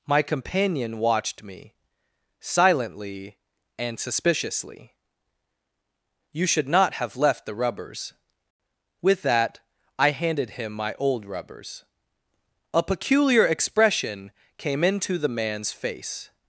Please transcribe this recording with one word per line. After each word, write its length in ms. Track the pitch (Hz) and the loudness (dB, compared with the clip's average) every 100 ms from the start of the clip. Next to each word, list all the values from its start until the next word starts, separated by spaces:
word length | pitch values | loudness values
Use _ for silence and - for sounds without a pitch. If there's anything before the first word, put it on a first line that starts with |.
My 160 | - 147 | 2 0
companion 760 | 151 135 - 185 196 156 117 113 | 2 -4 -2 0 0 0 -4 0
watched 460 | 113 110 - - | 2 2 -2 -10
me 320 | 104 90 90 _ _ _ _ _ _ _ | -14 -16 -18 _ _ _ _ _ _ _
silently 960 | - - 185 151 113 82 101 98 98 _ _ _ _ - | -4 4 4 4 -2 -6 -8 -8 -12 _ _ _ _ -8
and 220 | 120 113 | -8 -6
suspiciously. 960 | - - 175 160 113 - 76 - 117 _ _ _ _ _ _ _ _ _ _ _ _ _ _ | -6 0 0 0 -2 -6 -8 -16 -20 _ _ _ _ _ _ _ _ _ _ _ _ _ _
"You 140 | 151 170 | -4 0
should 220 | - 131 | 0 2
not 260 | 175 190 | 2 2
have 220 | - 117 127 | 0 -6 2
left 300 | 143 127 - | 2 2 -6
the 80 | |
rubbers." 600 | 104 123 101 85 - - _ _ _ _ _ _ _ _ _ | -2 -2 -4 -12 -12 -14 _ _ _ _ _ _ _ _ _
With 200 | 180 196 | 2 2
that 360 | 139 117 117 - _ _ _ - | 4 2 2 -4 _ _ _ 2
I 140 | 143 | 2
handed 400 | 135 165 156 117 | 2 -2 0 -4
him 200 | - 110 | -6 -8
my 220 | 107 107 - | -4 -6 0
old 300 | 139 123 101 | 0 0 -4
rubbers. 580 | 92 76 58 - - _ _ _ _ _ _ _ _ _ | -10 -10 -16 -16 -18 _ _ _ _ _ _ _ _ _
A 100 | 170 | 0
peculiar 600 | - 185 - 277 277 240 180 | 0 -4 2 4 6 6 4
expression 840 | 165 - - 220 - 120 101 98 _ _ - | 2 0 4 4 4 -4 -8 -12 _ _ -8
came 260 | 151 139 | -4 2
into 340 | 175 202 - 180 | 2 0 -2 -2
the 100 | 143 | 0
man's 440 | 117 110 107 104 | 0 -2 -4 -8
face. 580 | - 120 76 - - - _ | -6 -8 -8 -10 -12 -14 _